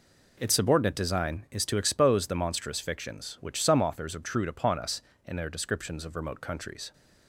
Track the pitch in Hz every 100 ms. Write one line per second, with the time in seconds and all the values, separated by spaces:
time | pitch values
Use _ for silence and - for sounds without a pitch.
0 | _ _ _ - 120 - 104 156 117 90
1 | 87 92 80 85 - 104 - 104 - -
2 | 143 107 - 87 87 85 73 - - 78
3 | - 52 - - 80 - - 147 87 -
4 | 80 85 - 120 87 - 117 82 58 -
5 | _ _ - 87 80 82 - 101 - 80
6 | 80 85 80 62 - 82 - - - _
7 | _ _